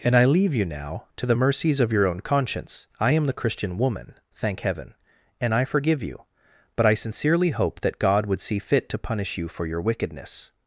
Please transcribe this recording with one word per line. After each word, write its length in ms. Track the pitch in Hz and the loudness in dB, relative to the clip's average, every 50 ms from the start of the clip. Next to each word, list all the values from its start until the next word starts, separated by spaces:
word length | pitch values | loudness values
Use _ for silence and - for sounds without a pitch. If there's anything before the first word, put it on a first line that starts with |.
| - | 2
And 120 | 123 120 | 4 4
I 100 | 120 123 | 6 6
leave 300 | 131 151 185 196 190 143 | 6 4 4 2 2 2
you 100 | 117 98 | 0 -2
now 400 | 82 76 71 73 73 80 104 - _ _ | -2 -4 -8 -8 -8 -8 -10 -12 _ _
to 80 | - - | -6 0
the 80 | 123 117 | 0 2
mercies 460 | 120 127 139 135 - - 160 143 131 | 4 4 2 2 2 0 0 2 2
of 120 | 123 110 | 2 2
your 160 | 113 104 101 | 4 4 4
own 140 | 92 85 92 | 2 2 -2
conscience; 680 | - - 143 143 131 - - 85 - - - - - _ _ _ | -2 0 0 0 0 -2 -4 -8 -8 -10 -14 -16 -16 _ _ _
I 120 | 104 - | 0 2
am 160 | 151 160 151 | 2 2 0
the 60 | 139 | 0
Christian 460 | - - - 113 - - - 92 90 92 | -2 0 -2 -2 -2 -2 -4 -4 -2 0
woman, 360 | 123 131 107 69 58 - - _ _ _ _ | 0 0 -2 -4 -10 -14 -20 _ _ _ _
thank 260 | - - 107 95 - | -4 -4 -4 -4 -2
Heaven! 340 | - 101 85 76 65 - - _ _ _ _ _ _ _ _ _ | -2 -4 -4 -4 -8 -14 -18 _ _ _ _ _ _ _ _ _
and 140 | 123 117 110 | -2 0 0
I 100 | 120 131 | 0 0
forgive 380 | - - 147 139 156 160 139 | 0 0 0 2 2 0 0
you. 200 | 113 73 60 - - _ _ _ _ _ _ _ _ _ _ | -2 -8 -8 -10 -18 _ _ _ _ _ _ _ _ _ _
But 100 | - 110 | 2 4
I 80 | 110 107 | 4 4
sincerely 560 | - - 113 107 - - 151 165 170 180 175 | 2 -2 -6 -4 -2 0 2 2 2 2 0
hope 300 | 117 104 101 82 - - | 2 0 0 0 0 -2
that 180 | - 95 - _ | -2 -2 -2 _
God 280 | - 95 98 104 107 | 2 2 4 2 2
would 140 | 101 98 92 | 0 -2 -2
see 200 | - - 107 101 | -2 -4 -4 -4
fit 280 | - - 143 131 - _ | 0 2 0 0 2 _
to 80 | - - | -8 -8
punish 400 | - - 117 101 98 - - - | -4 -4 -4 -4 -4 -4 -4 -6
you 100 | 85 82 | -6 -6
for 180 | - - 87 | -6 -6 -4
your 140 | 80 80 85 | -4 -2 -2
wickedness." 720 | 87 110 113 - 107 80 80 71 - - - - - - _ _ _ | 0 -2 -2 -2 -4 -6 -6 -12 -12 -10 -10 -10 -12 -14 _ _ _